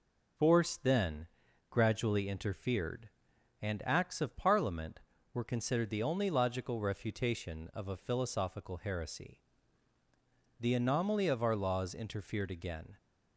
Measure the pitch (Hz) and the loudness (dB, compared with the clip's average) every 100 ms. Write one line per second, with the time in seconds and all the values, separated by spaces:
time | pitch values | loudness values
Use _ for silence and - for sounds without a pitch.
0 | _ _ _ _ 151 170 165 - 127 131 | _ _ _ _ 6 6 4 0 2 4
1 | 87 76 80 _ _ _ _ 120 113 107 | 2 -2 -10 _ _ _ _ 4 4 4
2 | 113 104 98 98 104 95 - 117 82 - | 2 2 0 -2 -2 -2 0 0 0 -6
3 | - _ _ _ _ _ 107 107 - 147 | -14 _ _ _ _ _ -4 -4 0 0
4 | 180 - 135 - 185 208 117 80 80 - | 0 -4 -4 0 2 2 2 -2 -6 -10
5 | - _ _ 123 117 120 - 120 110 104 | -20 _ _ -8 -4 -4 0 0 0 -2
6 | 120 180 202 143 123 123 - 117 101 98 | -2 0 0 2 2 0 -4 -2 0 -2
7 | 110 - 123 113 - 80 82 - 98 95 | -6 -2 -2 -2 -4 -8 -8 -8 -6 -6
8 | - 123 127 - 95 - - 87 104 90 | -2 -2 0 0 -2 -4 -10 -6 -4 -4
9 | 78 - - - _ _ _ _ _ _ | -4 -8 -14 -18 _ _ _ _ _ _
10 | _ _ _ _ _ _ 117 123 123 147 | _ _ _ _ _ _ 0 2 2 2
11 | 196 214 185 123 117 107 95 95 92 - | 2 0 2 2 2 2 2 2 0 -4
12 | 110 107 - 107 95 87 87 80 85 104 | -6 -8 -4 -4 -2 -4 -6 -6 -10 -18
13 | _ _ _ | _ _ _